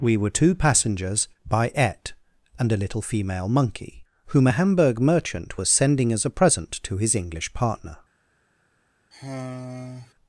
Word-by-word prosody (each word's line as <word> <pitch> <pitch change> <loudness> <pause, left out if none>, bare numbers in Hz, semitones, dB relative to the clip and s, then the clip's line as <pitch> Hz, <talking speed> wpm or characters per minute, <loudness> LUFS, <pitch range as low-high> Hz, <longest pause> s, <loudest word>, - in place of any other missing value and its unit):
We 115 -3 +2
were 105 0 -2
two 170 - +3
passengers; 105 - +1 0.2
by 115 +2 0
et - - -2 0.4
and 120 -3 -1
a - - +2
little 100 +2 -6
female 95 -3 -5
monkey, 125 -3 -3 0.2
whom 135 -3 +4
a 130 - +5
Hamburg 170 - +2
merchant 145 - -1
was 95 -2 -3
sending 135 -4 +4
as 110 -3 -1
a - - -1
present - - +2
to 95 - -7
his 110 +3 +2
English 85 -6 -7
partner. - - -5
115 Hz, 140 wpm, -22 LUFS, 100-135 Hz, 0.4 s, a